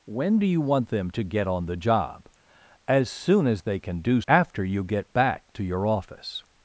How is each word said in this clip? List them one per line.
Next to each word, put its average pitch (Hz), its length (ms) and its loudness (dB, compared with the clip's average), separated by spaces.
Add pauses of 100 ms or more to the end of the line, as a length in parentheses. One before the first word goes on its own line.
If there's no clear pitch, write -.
"When 165 340 0
do 202 60 2
you 175 160 2
want 139 280 0
them 95 220 -2
to 117 120 -4
get 98 240 -2
on 90 180 -2
the 87 120 -4
job?" 95 500 -2 (600)
"As 131 220 2
soon 185 380 2
as 107 140 0
they 98 180 -4
can 87 220 -6
do 120 260 2
after 156 380 2
you 98 200 -2
get 101 280 -4
back 123 420 -2
to 107 80 -8
your 92 240 -2
office." - 560 -6 (220)